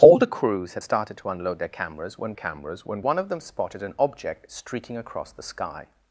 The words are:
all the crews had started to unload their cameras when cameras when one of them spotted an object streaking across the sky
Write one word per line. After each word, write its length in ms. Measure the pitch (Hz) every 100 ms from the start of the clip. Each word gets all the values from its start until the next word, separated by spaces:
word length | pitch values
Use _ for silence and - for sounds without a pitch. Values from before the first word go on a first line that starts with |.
all 140 | 147 233
the 80 |
crews 480 | 170 - 123 98 90
had 100 | -
started 360 | - 110 107 101
to 120 | 101
unload 300 | 92 90 85
their 80 | 85
cameras 500 | - 85 76 87 -
when 160 | 110
cameras 540 | 104 - 73 73 90
when 160 | - 104
one 180 | 123 170
of 100 | 196
them 100 | 170
spotted 440 | - - 90 95
an 120 | 98 -
object 540 | 139 - 82 80 -
streaking 460 | - - 120 - 117
across 340 | - - 71
the 120 | -
sky 440 | - - 90 76 - _ _